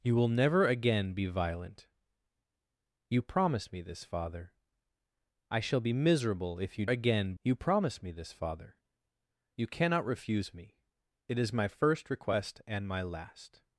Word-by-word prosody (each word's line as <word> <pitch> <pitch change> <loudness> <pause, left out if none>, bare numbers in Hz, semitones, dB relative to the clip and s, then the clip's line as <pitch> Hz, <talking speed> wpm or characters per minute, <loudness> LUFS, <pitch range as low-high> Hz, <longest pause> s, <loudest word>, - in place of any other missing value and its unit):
'You 120 -2 +3
will 120 0 +5
never 140 +11 +5
again 115 -6 +2
be 95 0 -2
violent. 90 +2 -4 1.2
You 125 +1 +3
promise 155 - 0
me 90 - -9
this, 85 0 -11
father. 85 +1 -7 1.0
I 115 - +2
shall 130 +4 +1
be 115 0 0
miserable 115 - +2
if 95 +2 -6
you 105 - 0
again. 115 -6 +2
You 130 0 +2
promise 175 - +1
me 90 -2 -9
this, 85 0 -12
father? 80 0 -8 0.8
You 115 -1 -2
cannot 170 -1 +2
refuse 110 -6 -2
me. 85 -1 -19 0.5
It 120 - -3
is 120 -2 +1
my 105 -3 +2
first 155 +8 +1
request 110 -6 -2
and 100 -3 -5
my 95 -1 -3
last.' 85 -2 -11
110 Hz, 150 wpm, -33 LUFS, 90-125 Hz, 1.2 s, will